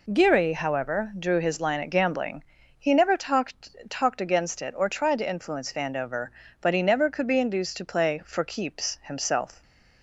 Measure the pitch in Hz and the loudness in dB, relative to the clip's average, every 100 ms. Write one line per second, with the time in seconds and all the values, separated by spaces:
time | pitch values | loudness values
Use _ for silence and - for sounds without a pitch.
0 | - 208 381 247 165 160 160 147 139 175 | 0 4 6 6 4 0 -2 -2 -2 -4
1 | 214 202 170 175 165 156 160 147 156 180 | -4 -6 0 2 2 -2 -2 -2 0 2
2 | 185 156 - - - _ - _ 285 277 | 2 0 -6 -10 -18 _ -20 _ 2 4
3 | 359 370 - 269 254 - - - - - | 4 2 2 0 0 -10 -20 -20 -14 0
4 | 254 - 180 180 170 - 135 - 196 - | 0 0 0 0 0 -6 -10 -2 -4 0
5 | 302 269 208 180 - 156 156 151 139 135 | 0 0 -2 -6 -6 -8 -6 -6 -4 -4
6 | 127 120 120 - - _ 175 180 185 240 | -4 -6 -8 -14 -20 _ 0 2 2 4
7 | 302 294 247 262 247 190 180 - 180 175 | 2 0 0 2 2 -2 -4 -8 -4 0
8 | 160 151 - - 165 - 170 - - - | 2 0 -6 -4 -4 -4 -6 -6 -8 -8
9 | - 185 - 131 131 - _ _ _ _ | -10 -8 -2 -2 -2 -14 _ _ _ _